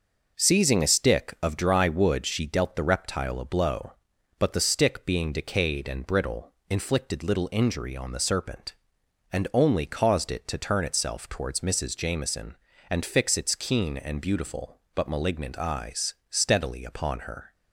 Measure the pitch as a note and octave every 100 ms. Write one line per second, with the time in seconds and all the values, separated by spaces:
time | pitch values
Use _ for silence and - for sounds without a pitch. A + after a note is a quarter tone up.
0 | _ _ _ - - F#3+ E3 G#2 D2 -
1 | C3 D#2+ - - E2 D#2 F2+ F#2 F#2 D#2+
2 | F#2+ C2+ - - D2 F2+ F2+ - D#2 F#2
3 | - - C2+ B1+ C2 F2 E2 A#1+ - _
4 | _ _ _ _ G2+ F2 - - C#3 -
5 | - F2 D#2+ D2+ - G2+ E2 C#2+ C2+ C2
6 | C2+ F#2+ C#2+ A1+ - _ _ G2 - C3
7 | - D#2 E2+ F#2+ F2+ G#2+ A#2+ C#2+ B1 C2
8 | C2 B1+ - F#2+ - - - _ _ _
9 | _ _ _ F#2+ G2 A#2 D#3 F#2+ D2 -
10 | A2+ F#2+ - B1+ - D2+ - G2+ E2 -
11 | C2+ A1+ - - C2 - F2+ - C2 -
12 | E2 E2+ C#2 - A1 - _ _ - F2
13 | - C3+ - - - - - B2+ E2+ C2+
14 | C2+ D2 E2+ G2 - - - - _ -
15 | D2+ D2+ E2+ D#2 C2+ - E2 C#2+ A1+ -
16 | - - _ - - G#2+ C#2+ B1 B1 -
17 | D#2 A#1+ - A1+ - _ _